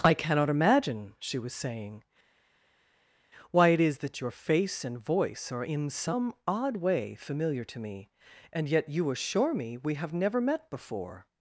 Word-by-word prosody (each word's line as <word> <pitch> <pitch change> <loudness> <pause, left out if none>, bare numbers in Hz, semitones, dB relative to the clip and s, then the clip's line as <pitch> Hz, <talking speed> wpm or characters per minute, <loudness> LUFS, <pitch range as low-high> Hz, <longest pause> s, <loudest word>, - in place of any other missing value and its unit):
"I 165 -1 +9
cannot 150 -2 +2
imagine," 150 - +4
she 135 - -4
was 125 +1 -6
saying, 110 -4 -7 1.5
"why 175 -1 +8
it 165 0 +5
is 155 -5 +4
that 145 -2 -7
your 125 -2 -3
face 165 +7 0
and 120 -3 -7
voice 165 -2 -1
are 120 -1 -4
in 145 +1 -3
some 230 - -2
odd 225 +8 0
way 175 - 0
familiar 145 +1 -3
to 120 - -12
me, 100 -2 -10 0.4
and 160 -2 -2
yet 155 0 +2
you 160 0 0
assure 245 - +1
me 120 - -5
we 150 +4 -3
have 165 +2 -6
never 200 +8 +1
met 315 +5 -1
before?" - - -9
155 Hz, 170 wpm, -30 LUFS, 125-180 Hz, 1.5 s, I